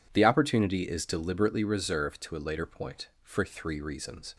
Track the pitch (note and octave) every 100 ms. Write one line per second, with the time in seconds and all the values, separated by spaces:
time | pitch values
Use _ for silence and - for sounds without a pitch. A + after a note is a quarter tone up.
0 | _ - G#2+ C#3 C#3+ A#2 G2+ F#2 - E2+
1 | - E2+ E2 F2+ G#2 A2 G#2 G#2 F2+ D#2+
2 | D2 - - D#2+ D2 D#2 D#2+ - B2+ -
3 | - _ - - F#2+ - - D2+ D2+ C#2
4 | - - -